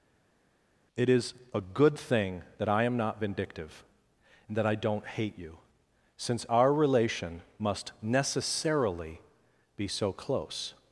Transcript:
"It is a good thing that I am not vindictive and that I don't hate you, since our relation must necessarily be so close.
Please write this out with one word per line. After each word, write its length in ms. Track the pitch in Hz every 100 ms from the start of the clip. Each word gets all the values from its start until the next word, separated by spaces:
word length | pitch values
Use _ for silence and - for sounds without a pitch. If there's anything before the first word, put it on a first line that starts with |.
| _ _ _ _ _ _ _ _ _ -
"It 120 | 123
is 260 | 127 - - -
a 60 | 110
good 380 | 92 95 151 147
thing 440 | - 117 95 90 - -
that 100 | 104
I 160 | 104
am 120 | 120 123
not 240 | 110 107
vindictive 640 | 104 95 95 - 78 - - _ _ _ _ _ -
and 80 | 107
that 100 | 107
I 80 |
don't 320 | 107 110 104 -
hate 340 | - 107 -
you, 200 | 82 82 _ _ _ _ _ -
since 300 | - 117 -
our 280 | 117 131
relation 680 | 147 147 127 113 - 87 85 - -
must 340 | 107 95 - -
necessarily 1200 | 110 127 135 143 - - 160 156 113 85 80 82 - _ _ _ _ -
be 120 | 101
so 240 | - 101
close. 600 | - - 123 73 - - - _